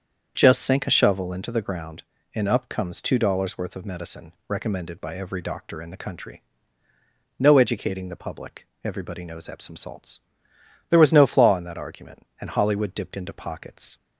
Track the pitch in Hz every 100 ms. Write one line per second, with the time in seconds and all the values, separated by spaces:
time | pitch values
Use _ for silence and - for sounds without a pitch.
0 | _ _ _ - 131 127 - 135 - -
1 | 110 95 90 90 95 117 101 90 80 78
2 | _ _ _ 113 98 123 _ - 92 87
3 | - 123 107 95 95 - 90 95 98 90
4 | 85 85 82 _ _ 101 113 95 85 85
5 | 80 85 95 92 87 85 - 80 82 82
6 | - 87 - - _ _ _ _ _ _
7 | _ _ _ _ 135 143 120 113 104 95
8 | 92 87 101 78 69 - _ _ 110 95
9 | 92 87 87 82 - 78 - 82 - -
10 | - - _ _ _ _ _ _ _ 170
11 | 151 151 135 - 117 92 87 82 76 -
12 | 73 - _ _ 98 - 107 104 104 -
13 | 92 101 87 - 87 80 - - - -
14 | _